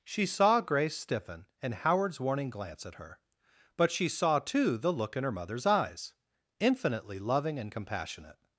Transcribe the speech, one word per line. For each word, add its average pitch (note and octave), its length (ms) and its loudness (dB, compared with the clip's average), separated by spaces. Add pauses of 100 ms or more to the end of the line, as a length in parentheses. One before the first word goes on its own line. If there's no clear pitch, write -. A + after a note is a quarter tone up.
She - 220 0
saw G#3+ 360 6
Grace D#3 360 0
stiffen, F#2 500 -6 (140)
and B2 140 -2
Howard's F3+ 440 0
warning C3+ 300 -2
glance G2 360 -10
at F2+ 100 -12
her. D#2+ 240 -16 (580)
But E3+ 140 4
she E3+ 180 -2
saw, D#3+ 300 2
too, A3 380 2
the D3+ 140 0
look A2 240 -2
in C3 80 -2
her C#3 80 0
mother's F#2+ 340 -6
eyes, F#3 500 0 (440)
infinitely B2 600 0
loving C#3+ 400 0
and G#2+ 120 -6
compassionate. F2 680 -8 (180)